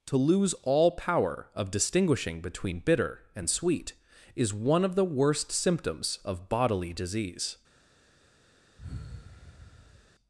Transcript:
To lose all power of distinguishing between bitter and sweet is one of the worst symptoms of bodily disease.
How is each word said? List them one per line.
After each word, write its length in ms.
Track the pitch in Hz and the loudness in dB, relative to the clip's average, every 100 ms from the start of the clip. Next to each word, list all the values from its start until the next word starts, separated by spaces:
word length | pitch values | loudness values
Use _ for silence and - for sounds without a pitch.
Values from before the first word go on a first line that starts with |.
| - | 0
To 100 | 135 | 2
lose 360 | 139 190 196 156 | 4 4 2 0
all 280 | 127 143 170 | 2 4 4
power 580 | 170 - 170 92 67 - | 4 0 2 2 -2 -10
of 180 | - 98 | -6 -2
distinguishing 720 | 101 - 180 185 127 - 82 | 0 0 2 2 2 -2 -6
between 380 | 87 - 101 85 | -10 -6 -6 -2
bitter 440 | - 160 80 62 _ 104 | 2 2 2 -4 _ -8
and 140 | 85 | -4
sweet 440 | - 175 156 - - _ - - - | -2 0 -2 -4 -16 _ -20 -14 -2
is 180 | 113 | -2
one 300 | 104 117 165 | 0 2 2
of 120 | 190 180 | 2 0
the 80 | |
worst 480 | 190 131 143 147 - | 0 2 2 2 -2
symptoms 680 | - 190 170 - 78 - - | -2 0 0 -2 -4 -6 -6
of 260 | - 90 95 | -6 -8 -2
bodily 440 | 113 123 98 85 | 0 2 0 -2
disease. 640 | 85 90 107 98 - - - _ _ _ _ _ _ _ _ _ _ _ _ - - - - - - - - - - - - _ _ | -6 -4 -4 -4 -6 -10 -10 _ _ _ _ _ _ _ _ _ _ _ _ -12 -12 -12 -16 -18 -20 -20 -20 -20 -20 -20 -20 _ _